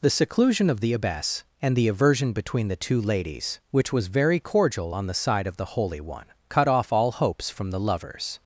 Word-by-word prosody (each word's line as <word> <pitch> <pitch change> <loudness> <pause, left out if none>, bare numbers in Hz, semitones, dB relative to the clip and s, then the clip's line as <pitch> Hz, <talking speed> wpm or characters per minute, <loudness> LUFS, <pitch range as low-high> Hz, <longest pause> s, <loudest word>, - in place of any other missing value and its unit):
The 145 - +5
seclusion 215 - +3
of 115 - -3
the 115 +2 0
abbess, 120 - -2 0.2
and 135 -2 +1
the 120 -2 +3
aversion 135 +3 +3
between 110 0 -3
the 95 - -3
two 125 +6 -1
ladies, 95 -8 -3
which 135 0 +1
was 120 -7 0
very 145 - +3
cordial 95 - 0
on 95 +1 -5
the 90 - -2
side 100 -2 0
of 95 -2 -7
the 95 +3 -8
holy 100 -10 -2
one, 75 +2 -13 0.2
cut 145 -1 +3
off 125 -4 +2
all 115 +3 +3
hopes - - -2
from 95 -3 -7
the 95 +1 -4
lovers. 105 -4 -4
115 Hz, 210 wpm, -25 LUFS, 95-135 Hz, 0.2 s, The